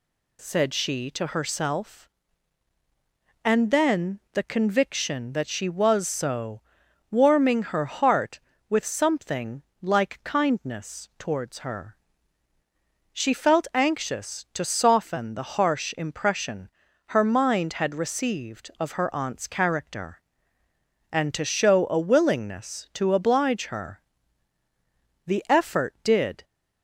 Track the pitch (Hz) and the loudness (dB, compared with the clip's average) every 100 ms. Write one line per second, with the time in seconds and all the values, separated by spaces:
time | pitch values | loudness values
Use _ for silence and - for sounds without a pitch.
0 | _ _ _ _ - 180 139 - - 131 | _ _ _ _ -4 0 0 -2 -4 -4
1 | 127 - 165 170 143 - 151 151 214 - | -6 -6 -6 -4 -6 -4 -2 -4 -6 -20
2 | _ _ _ _ _ _ _ _ _ _ | _ _ _ _ _ _ _ _ _ _
3 | _ _ _ _ 226 233 226 277 311 190 | _ _ _ _ 2 2 4 4 4 2
4 | 175 196 _ - - 226 214 196 277 - | -2 -6 _ -6 -2 0 2 2 0 -2
5 | - 135 120 143 151 - 185 170 214 214 | -4 -6 -4 -4 -4 -4 -4 2 2 2
6 | 180 - 147 120 113 107 _ _ _ _ | 0 -4 -2 -2 -6 -10 _ _ _ _
7 | _ 220 277 302 262 233 214 160 143 - | _ 4 6 6 4 2 0 -2 -4 2
8 | 269 175 110 - _ _ _ 214 - - | 4 4 0 -12 _ _ _ -2 -2 0
9 | 311 311 - 131 113 131 _ _ 180 202 | 0 0 -4 -6 -6 -12 _ _ 0 2
10 | 196 - - 285 294 240 131 110 - - | 0 -6 -4 0 2 0 -4 -10 -12 -16
11 | - _ - 143 120 - 135 104 101 _ | -18 _ -6 -4 -6 -10 -8 -8 -10 _
12 | _ _ _ _ _ _ _ _ _ _ | _ _ _ _ _ _ _ _ _ _
13 | _ - - 254 302 320 - 254 285 320 | _ -4 -2 0 4 4 2 0 0 -2
14 | - 113 - - - - 175 - 233 226 | -4 -6 -8 -14 -12 -8 -4 2 4 4
15 | - 165 113 110 135 - 185 151 - - | 2 -8 -6 -8 -6 0 2 2 -6 -8
16 | 160 - 202 190 - 101 95 _ _ _ | -8 -2 -2 -2 -8 -10 -14 _ _ _
17 | _ 220 214 240 269 214 160 - 151 147 | _ 2 4 4 4 2 -2 -2 -4 -2
18 | 165 - 247 180 117 110 - _ 160 - | -6 -4 -4 -4 -8 -14 -20 _ -6 -2
19 | 180 143 131 - - - 180 160 - 110 | -4 -2 -6 -6 -10 0 0 0 -6 -12
20 | 85 - _ _ _ _ _ _ _ _ | -12 -14 _ _ _ _ _ _ _ _
21 | _ 160 151 - 151 - 214 190 180 165 | _ -2 -2 -4 -4 2 6 6 4 -2
22 | 170 269 330 143 104 95 - - - - | 4 4 4 0 -4 -10 -12 -16 -14 -2
23 | 190 190 214 254 277 233 - 110 90 101 | 0 2 4 2 2 -2 -4 -8 -8 -14
24 | _ _ _ _ _ _ _ _ _ _ | _ _ _ _ _ _ _ _ _ _
25 | _ _ - 202 - 294 - 165 127 _ | _ _ -2 -2 4 2 2 -2 -2 _
26 | - 220 113 - _ _ _ _ | 2 2 2 -6 _ _ _ _